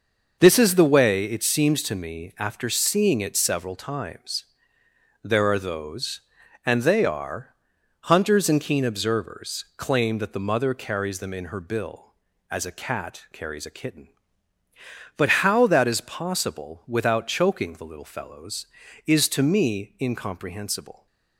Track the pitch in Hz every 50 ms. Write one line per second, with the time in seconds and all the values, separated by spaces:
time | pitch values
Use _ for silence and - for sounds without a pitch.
0 | _ _ _ _ _ _ _ _ 165 180 - 247 240 190 180 185 170 143 143 143
1 | 127 110 98 95 101 104 117 107 - - - 151 147 147 151 135 - - 107 92
2 | 85 82 82 82 82 - _ - 104 104 - - - 117 - - - - - 208
3 | 208 202 147 110 98 - - - - - 95 87 87 92 92 - - - 139 143
4 | 113 82 82 - _ - - - - _ _ _ _ _ _ _ _ _ _ _
5 | _ _ _ _ - 101 110 107 104 104 101 101 92 92 82 78 76 76 78 123
6 | - - - - _ _ _ _ _ _ _ _ _ 123 120 120 117 151 196 226
7 | 185 95 76 71 69 69 78 107 139 _ _ _ _ _ _ _ _ _ _ _
8 | - - 165 185 202 214 208 208 180 - 156 147 - - 147 139 131 123 107 98
9 | 98 110 113 110 92 - - - - - - - - _ _ - - - 135 123
10 | 117 110 110 107 107 98 - 101 98 104 107 117 131 131 127 - - - 107 98
11 | 98 98 98 92 101 95 95 92 90 85 104 98 85 82 110 110 95 78 - -
12 | - _ _ _ _ _ _ _ _ _ - 95 - 90 - - - - 123 104
13 | 87 85 - - - _ - - - 78 78 73 - 78 _ - - 127 - -
14 | - _ _ _ _ _ _ _ _ _ _ _ _ _ _ _ - - - -
15 | - - _ - 151 131 - - - 196 208 233 247 208 170 135 123 120 117 -
16 | - - - - 165 180 185 - - 101 82 78 73 73 82 - _ - 117 117
17 | 110 120 113 113 113 - - - 175 196 190 - 98 85 80 - 82 80 80 73
18 | 73 - - - 69 71 73 73 80 101 - - - _ _ - - - - -
19 | _ - 156 151 135 - - - 135 147 185 214 175 120 104 98 101 - _ _
20 | 135 123 120 - - 107 92 - - 90 85 107 104 101 - - 73 - - _
21 | _ _ _ _ _ _ _